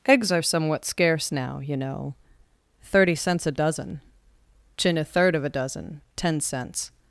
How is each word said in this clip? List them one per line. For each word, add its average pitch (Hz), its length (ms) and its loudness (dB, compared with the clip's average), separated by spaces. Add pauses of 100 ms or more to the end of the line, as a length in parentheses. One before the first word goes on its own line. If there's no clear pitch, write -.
Eggs 240 260 4
are 170 100 2
somewhat 156 440 0
scarce 165 460 0
now, 135 280 -4
you 139 180 -6
know; 135 380 -6 (680)
thirty 185 320 4
cents 175 300 -2
a 160 60 0
dozen; 151 500 -2 (760)
chin 175 200 2
a 156 80 0
third 180 300 2
of 143 100 -2
a 147 40 -2
dozen, 135 520 -6 (140)
ten 156 260 0
cents. - 500 -6 (180)